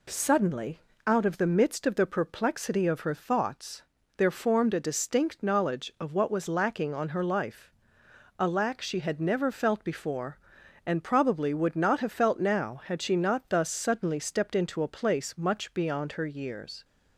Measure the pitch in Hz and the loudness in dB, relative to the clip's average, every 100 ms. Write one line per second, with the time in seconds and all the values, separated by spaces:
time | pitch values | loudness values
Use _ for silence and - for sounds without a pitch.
0 | - - - 302 190 123 113 160 _ _ | -10 -6 2 4 4 0 -6 -8 _ _
1 | - 226 202 165 180 175 254 - - 202 | 2 2 2 0 2 4 2 2 -2 2
2 | 190 - 160 - 226 - - 196 180 160 | 0 0 -4 -2 -2 -2 -4 0 0 0
3 | 160 147 - 247 110 - - - _ _ | -4 -6 -2 0 0 -4 -16 -16 _ _
4 | _ - 185 - 233 226 233 185 156 - | _ 2 2 2 2 4 4 2 -2 -4
5 | - 247 311 - 196 202 175 127 - _ | 0 2 0 0 2 2 2 -2 -8 _
6 | 160 165 214 202 170 170 208 - 147 143 | -4 0 0 0 -2 0 0 -2 -4 -2
7 | 156 175 180 190 117 - - _ _ _ | -4 -2 0 0 -2 -10 -20 _ _ _
8 | _ - - - 180 180 220 262 - 190 | _ -20 -20 -2 0 0 -2 -4 -6 -4
9 | 160 151 165 247 269 - 226 208 - - | -4 -2 0 2 0 0 0 0 -4 -6
10 | 156 135 127 - _ - - - - 170 | -6 -4 -6 -10 _ -20 -20 -12 -4 -2
11 | - 254 269 160 147 147 165 160 175 226 | 2 2 4 2 0 2 0 2 2 2
12 | 233 - 226 - 190 208 113 127 - 175 | -2 2 2 2 0 0 -2 -8 -8 -6
13 | - 180 180 247 _ 175 156 - - 226 | 0 2 2 0 _ 0 0 -2 -2 0
14 | 175 151 - - 202 196 175 - 151 - | 0 -2 -2 -2 0 0 0 -2 -4 -2
15 | 233 151 - - 170 208 - - 165 143 | 0 0 -2 -4 -2 -2 -4 -4 -2 -2
16 | 147 - 156 143 135 107 - - _ _ | -4 -6 -6 -6 -8 -8 -12 -16 _ _
17 | _ | _